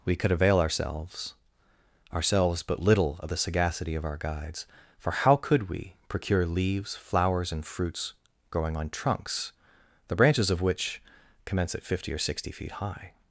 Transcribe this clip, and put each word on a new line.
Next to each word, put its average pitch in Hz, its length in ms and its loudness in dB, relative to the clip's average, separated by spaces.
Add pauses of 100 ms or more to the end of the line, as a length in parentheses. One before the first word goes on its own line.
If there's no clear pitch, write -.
We 90 120 2
could 92 160 0
avail 92 280 6
ourselves 78 760 -4 (760)
ourselves 87 520 2
but - 180 -4
little 90 400 4
of 80 80 -8
the 82 80 -4
sagacity 82 580 0
of 78 80 -4
our 76 140 -6
guides, 78 480 -8 (340)
for - 120 -2
how - 260 6
could 107 320 2
we - 260 -8 (140)
procure 92 360 2
leaves, 92 480 -2
flowers, 90 600 0
and 78 120 -6
fruits - 500 -4 (340)
growing 80 260 -2
on 78 140 -4
trunks, - 640 -4 (560)
the 90 60 -2
branches 117 360 4
of 87 100 0
which - 400 -2 (440)
commence 90 280 -2
at - 120 -8
fifty - 260 -4
or 69 60 -4
sixty - 340 -4
feet - 220 -10
high? 95 400 -10 (160)